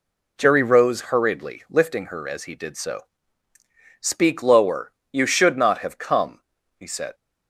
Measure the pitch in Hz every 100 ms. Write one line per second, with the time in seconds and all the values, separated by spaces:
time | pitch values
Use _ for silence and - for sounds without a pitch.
0 | _ _ _ _ 143 143 120 123 123 113
1 | - 123 117 82 73 58 _ 151 165 113
2 | - 87 69 71 - 82 80 71 - 53
3 | _ _ _ _ _ _ _ _ _ _
4 | - - 165 - 123 120 98 76 - _
5 | _ 135 131 - 180 131 117 95 90 -
6 | - 127 78 55 _ _ _ _ 92 -
7 | 67 - _ _